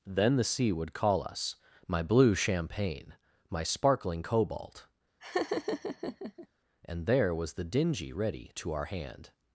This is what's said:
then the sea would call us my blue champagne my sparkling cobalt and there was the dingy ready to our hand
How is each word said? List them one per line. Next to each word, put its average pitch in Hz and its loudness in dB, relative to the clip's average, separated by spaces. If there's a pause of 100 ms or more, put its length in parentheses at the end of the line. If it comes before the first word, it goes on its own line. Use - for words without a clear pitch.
then 98 4
the 123 4
sea 117 2
would 82 -2
call 101 2
us - -8 (320)
my 85 0
blue 110 8
champagne 90 -2 (360)
my 82 -4
sparkling 92 0
cobalt - -2 (2000)
and 82 -6
there 117 4
was 82 -4
the 90 -6
dingy 104 0
ready 82 -4
to 82 -4
our 73 -2
hand 71 -8 (220)